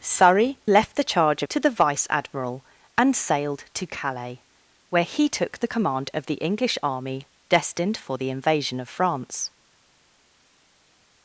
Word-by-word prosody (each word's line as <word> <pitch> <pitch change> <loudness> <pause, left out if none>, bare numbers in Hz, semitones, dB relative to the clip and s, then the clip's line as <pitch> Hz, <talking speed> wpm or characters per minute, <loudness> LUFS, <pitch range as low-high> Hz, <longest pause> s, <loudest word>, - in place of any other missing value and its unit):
Surrey 205 +9 +6
left 210 +5 +4
the 285 - +1
charge 155 -4 +3
to 295 - -1
the 300 - +5
vice 170 - +2
admiral; 135 -3 -4 0.3
and 255 +3 +5
sailed 145 - -1
to - - -3
Calais, 125 -6 -7 0.5
where 175 -1 +3
he 295 - +1
took - - -3
the 235 - -2
command 135 - -2
of 155 - -4
the 150 +1 -5
English 215 +9 0
army 135 -1 -4 0.2
destined 175 +5 +2
for 135 - -7
the 130 0 -4
invasion 135 -1 0
of 125 - -11
France. 170 -7 -2
155 Hz, 145 wpm, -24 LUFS, 135-205 Hz, 0.5 s, Surrey